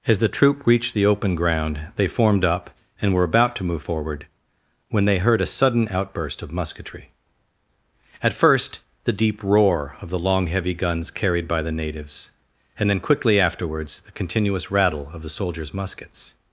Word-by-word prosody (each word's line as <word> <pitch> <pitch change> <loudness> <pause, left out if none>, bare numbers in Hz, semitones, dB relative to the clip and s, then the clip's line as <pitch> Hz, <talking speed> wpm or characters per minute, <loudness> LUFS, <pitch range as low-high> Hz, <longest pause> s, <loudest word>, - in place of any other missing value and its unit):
As 110 -4 +4
the 110 - +3
troop 140 0 +3
reached 120 -1 +3
the 100 -1 +3
open 100 -3 +2
ground 80 -2 -1
they 100 - +2
formed 105 -1 +2
up 90 0 0 0.3
and 100 -2 +3
were 90 0 +3
about 120 +7 +3
to - - -6
move 85 -3 -3
forward 75 -3 -5 0.6
when 105 -2 +1
they 100 -1 +3
heard 115 +5 +3
a - - 0
sudden 120 -4 +3
outburst 95 -5 -4
of - - -10
musketry - - -7 1.1
at - - +3
first - - +3 0.2
the - - +1
deep 110 0 -1
roar 95 -8 +3
of 95 - -10
the 90 0 -2
long, 95 +1 +1
heavy 90 +1 -1
guns 85 -2 -2
carried 85 -4 -1
by 85 -1 0
the 80 +1 -4
natives, 75 -2 -6 0.5
and 105 - +1
then 100 -1 +2
quickly 115 -7 +3
afterwards 80 -4 -1
the - - -24
continuous 95 0 -2
rattle 90 -8 +1
of 85 - -10
the 80 - -8
soldiers' 80 -2 -5
muskets. 95 -9 -7
90 Hz, 180 wpm, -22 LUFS, 80-105 Hz, 1.1 s, As